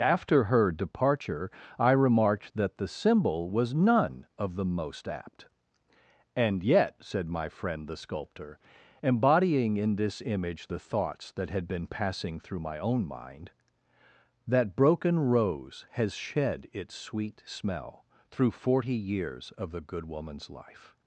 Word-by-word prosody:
After 155 -7 +4
her 110 -4 +5
departure 135 - -1 0.3
I 120 +2 +6
remarked 115 -7 +4
that 100 -3 -1
the 100 - -2
symbol 95 - +2
was 120 +5 0
none 165 - +4
of 100 -4 -4
the 100 0 -2
most 90 -3 -4
apt. - - -10 0.9
"And 105 -7 +1
yet," - - +5
said 90 -5 -4
my 80 -2 -4
friend 75 -1 -6
the - - -7
sculptor, 75 0 -10 0.4
embodying 135 - +4
in 105 0 +1
this 105 -1 -2
image 90 -6 -4
the - - -5
thoughts - - -4
that - - -5
had 95 -3 -3
been 90 0 -5
passing 95 -6 -4
through 95 +2 -8
my 80 -1 -7
own 115 +4 0
mind, 65 -1 -13 1.0
"that 120 -5 +2
broken 170 +5 +5
rose 110 - +1
has - - -1
shed - - -2
its - - -9
sweet 105 0 -7
smell - - -7 0.2
through 125 -4 +2
forty 130 0 +1
years 95 - -4
of - - -7
the 85 - -7
good 85 +2 -9
woman's 75 -2 -10
life." - - -19
105 Hz, 145 wpm, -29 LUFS, 85-125 Hz, 1.0 s, I